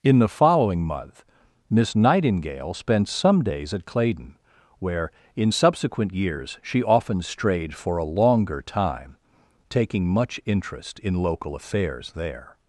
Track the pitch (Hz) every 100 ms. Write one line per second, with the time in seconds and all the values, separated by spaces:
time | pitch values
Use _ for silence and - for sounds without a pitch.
0 | 135 131 110 - 151 170 107 87 82 71
1 | 64 _ _ _ _ _ _ 110 113 110
2 | 117 185 151 92 78 67 71 87 - 107
3 | 104 - 185 196 110 71 73 101 - 120
4 | 117 78 60 - _ _ _ _ 92 87
5 | 80 _ _ - 110 - 165 170 135 -
6 | 101 92 95 73 67 - - 123 107 117
7 | - 95 85 - 107 90 80 - - 85
8 | 78 85 117 117 92 71 - 104 92 62
9 | 65 - _ _ _ _ _ 123 113 104
10 | 90 98 123 - - 101 - 62 - -
11 | 101 90 90 82 78 73 - 104 87 62
12 | - 82 82 60 - _